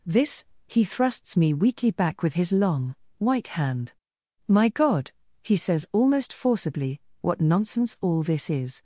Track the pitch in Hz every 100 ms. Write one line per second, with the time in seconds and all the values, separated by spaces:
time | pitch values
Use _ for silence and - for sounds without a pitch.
0 | 180 190 294 - - - _ 233 202 -
1 | 254 - - 175 160 147 220 - 240 -
2 | 170 - 165 160 175 196 196 143 127 -
3 | - _ 220 262 - 165 139 123 120 _
4 | _ _ _ _ - 202 226 - 302 170
5 | - _ _ _ - 196 - 165 - 208
6 | 262 277 - - 254 226 156 143 135 139
7 | - - 175 - 156 180 214 233 240 -
8 | 185 165 160 156 - 143 127 -